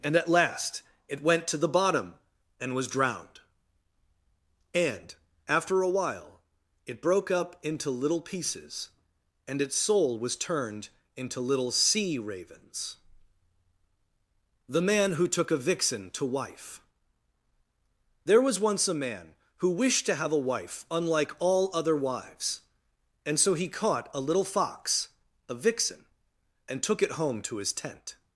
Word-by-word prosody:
And 145 +2 0
at 170 0 +3
last 175 0 +3 0.3
it 140 +1 -8
went 165 +1 +4
to 165 - 0
the 170 +3 +2
bottom 175 - +2 0.4
and 125 0 -5
was 130 0 -1
drowned. 130 -2 -2 1.3
And 125 - -1 0.3
after 165 +5 +2
a 185 - +1
while, 175 - -3 0.4
it 125 -2 -11
broke 185 +5 +2
up 175 -1 -1
into 150 -1 -4
little 145 +6 -1
pieces, 180 -2 -6 0.6
and 135 +1 -3
its 140 -1 -1
soul 200 - +3
was 120 +1 -2
turned 115 - -4 0.3
into 130 0 -7
little 125 0 0
"sea 185 - +4
ravens." 105 -5 -9 1.7
THE 160 +6 +1
MAN 200 0 +3
WHO 175 +2 +2
TOOK 170 -1 0
A 160 - +4
VIXEN 140 - 0
TO 140 - -4
WIFE 135 0 -7 1.4
There 210 +8 +8
was 260 -7 +2
once 210 -1 +3
a 185 - -1
man 105 - -7 0.2
who 180 - +2
wished 250 +9 +3
to 200 - +3
have 155 -1 -3
a 150 -4 +1
wife 120 -9 -4
unlike 165 -3 0
all 185 +2 +3
other 160 -1 +2
wives, 135 -4 -3 0.6
and 150 +1 0
so 190 +5 +7
he 180 +2 -2
caught 215 +5 -2
a - - -3
little 160 +8 +1
fox, 195 +2 0 0.4
a - - -7
vixen, 230 0 0 0.6
and - - -7
took 215 -2 +1
it 200 - 0
home 130 -10 -2
to - - -5
his 100 -1 0
tent. - - -10
160 Hz, 145 wpm, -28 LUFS, 130-185 Hz, 1.7 s, There